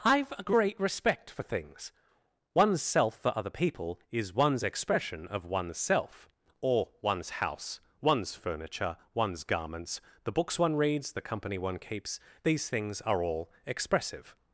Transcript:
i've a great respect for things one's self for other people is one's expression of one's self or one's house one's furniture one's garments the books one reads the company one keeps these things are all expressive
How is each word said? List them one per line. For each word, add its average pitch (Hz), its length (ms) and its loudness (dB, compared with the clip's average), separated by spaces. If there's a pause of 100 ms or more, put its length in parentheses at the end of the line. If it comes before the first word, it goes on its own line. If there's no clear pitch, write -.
i've 269 320 4
a - 60 -10
great 202 400 2
respect - 500 0
for - 140 -8
things 76 480 -6 (600)
one's 190 280 6
self - 380 2
for - 180 0
other 98 120 -2
people 87 500 -2 (100)
is 107 220 -4
one's 131 320 4
expression 92 640 -2
of 98 160 -4
one's 87 320 -2
self - 500 -2 (360)
or 123 300 2 (100)
one's 98 300 0 (100)
house - 400 -6 (180)
one's 135 340 2
furniture 80 600 -4 (180)
one's 98 300 -2
garments 82 560 -4 (240)
the 113 80 -4
books - 260 0
one 160 180 4
reads 147 360 2
the - 80 -8
company 98 380 -4
one 92 200 -2
keeps - 400 -8 (260)
these 156 260 0
things 107 320 -4
are 98 200 2
all 85 300 -2 (140)
expressive - 720 -4 (160)